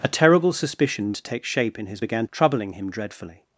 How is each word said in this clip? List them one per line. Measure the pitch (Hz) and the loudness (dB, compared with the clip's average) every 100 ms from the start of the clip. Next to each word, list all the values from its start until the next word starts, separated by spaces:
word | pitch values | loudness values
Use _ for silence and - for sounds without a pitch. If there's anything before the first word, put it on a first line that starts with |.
A | 139 | -4
terrible | - 160 175 175 | 4 6 6 4
suspicion | 147 147 - 139 - 104 | 0 -6 0 -2 0 -4
to | 101 | -6
take | - 123 | -8 -8
shape | - - 117 107 | -4 -2 -2 -4
in | 101 | -12
his | 101 | -8
began, | 107 117 113 | -4 -2 -4
troubling | - 160 135 101 | 2 2 2 -4
him | 90 98 | -8 -8
dreadfully. | 90 104 - 87 87 _ | -6 -10 -10 -16 -18 _